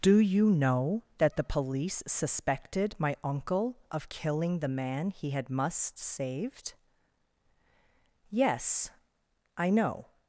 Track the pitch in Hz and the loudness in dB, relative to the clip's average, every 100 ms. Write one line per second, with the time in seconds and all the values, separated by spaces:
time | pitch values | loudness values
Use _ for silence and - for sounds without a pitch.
0 | 190 208 208 190 214 170 135 127 139 220 | 8 6 6 4 4 6 4 4 0 -2
1 | _ - 156 - 143 151 131 135 170 - | _ 0 2 2 -2 -2 0 -2 -4 -6
2 | - - 147 - - 135 - 190 208 - | -8 -4 -4 -2 -4 -4 -4 -2 -2 -2
3 | 151 143 143 139 - 185 240 247 _ 156 | -4 -2 -4 -4 -2 -2 -2 -6 _ -8
4 | - - 156 151 170 175 143 131 131 131 | -8 -6 -2 -2 0 -2 -2 -2 -4 -4
5 | 185 - 147 139 127 131 143 - - - | -4 -4 -6 -4 -4 -2 -2 -4 -8 -10
6 | - - 131 131 240 - - - _ _ | -14 -8 -6 -4 -8 -8 -18 -18 _ _
7 | _ _ _ _ _ _ _ _ _ _ | _ _ _ _ _ _ _ _ _ _
8 | _ _ _ 208 262 123 - - - _ | _ _ _ 2 2 2 -4 -6 -8 _
9 | _ _ _ _ _ - 175 214 180 90 | _ _ _ _ _ -2 2 2 2 -4
10 | - _ | -14 _